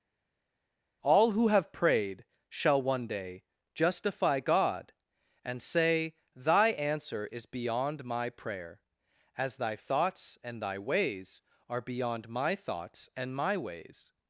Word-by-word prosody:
All 225 Hz, +3 st, +7 dB
who 225 Hz, +2 st, +4 dB
have 205 Hz, -6 st, +4 dB
prayed 100 Hz, -, +2 dB, 0.2 s
shall 140 Hz, -2 st, +3 dB
one 130 Hz, -2 st, -1 dB
day 95 Hz, -4 st, -7 dB, 0.3 s
justify 175 Hz, -3 st, +2 dB
God 130 Hz, -, +1 dB, 0.5 s
and 125 Hz, 0 st, -5 dB
say 165 Hz, -1 st, +3 dB, 0.2 s
Thy 160 Hz, -, +5 dB
answer 150 Hz, -, -2 dB
is 120 Hz, -2 st, -9 dB
beyond 125 Hz, +5 st, -3 dB
my 120 Hz, 0 st, -2 dB
prayer, 90 Hz, -8 st, -9 dB, 0.6 s
as 130 Hz, -2 st, -2 dB
thy 110 Hz, -, -2 dB
thoughts 155 Hz, -, -1 dB
and 120 Hz, -2 st, -9 dB
thy 100 Hz, -1 st, -3 dB
ways 95 Hz, -1 st, -1 dB, 0.3 s
are 120 Hz, +1 st, -3 dB
beyond 120 Hz, -2 st, -4 dB
my 125 Hz, +10 st, 0 dB
thoughts 90 Hz, -, -6 dB
and 130 Hz, 0 st, -5 dB
my 190 Hz, +9 st, +1 dB
ways. 85 Hz, -, -10 dB
130 Hz, 125 wpm, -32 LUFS, 115-160 Hz, 0.6 s, All